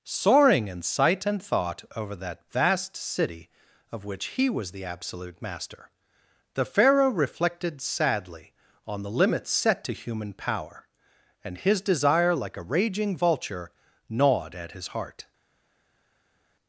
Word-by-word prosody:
Soaring 270 - +5
in 90 -2 -9
sight 170 - +2
and 205 -1 0
thought 90 - -2
over 105 -2 -6
that 90 -2 -10
vast - - +1
city 85 0 -3 0.4
of 115 -3 -9
which 100 -2 -6
he 265 +1 +1
was 105 - -4
the 95 0 -10
absolute 90 0 -9
master, - - -9 0.6
the - - +1
Pharaoh 270 0 +6
reflected 170 - -2
sadly 105 - -2 0.3
on 100 -1 -6
the 100 - -7
limits - - +2
set - - +3
to - - -4
human 110 -3 -7
power, - - -6 0.6
and 90 0 -9
his 200 0 +3
desire, 175 -1 +4
like 140 - -6
a - - -8
raging 200 - 0
vulture, 125 - -1 0.4
gnawed 130 -5 +2
at 85 -1 -10
his 90 0 -9
heart. - - -8
120 Hz, 135 wpm, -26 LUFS, -, 0.6 s, Pharaoh